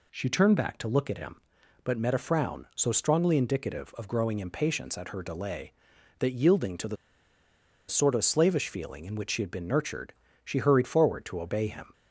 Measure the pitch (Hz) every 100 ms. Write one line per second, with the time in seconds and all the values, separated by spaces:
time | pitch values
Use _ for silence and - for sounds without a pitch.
0 | _ - 131 - 202 180 110 - 113 131
1 | 135 92 67 - _ _ _ _ - 120
2 | 117 127 - 165 107 69 - - 120 113
3 | - 160 175 156 123 135 101 78 69 -
4 | 101 117 113 107 92 - 156 156 - -
5 | 90 98 87 82 101 80 67 _ _ _
6 | _ _ 131 127 151 190 107 90 110 104
7 | _ _ _ _ _ _ _ _ - -
8 | 143 120 - 151 175 175 - 95 73 71
9 | 87 107 104 - 95 92 85 143 - 62
10 | - _ _ _ - 131 143 135 - 160
11 | 147 80 - 90 90 107 107 107 - _
12 | _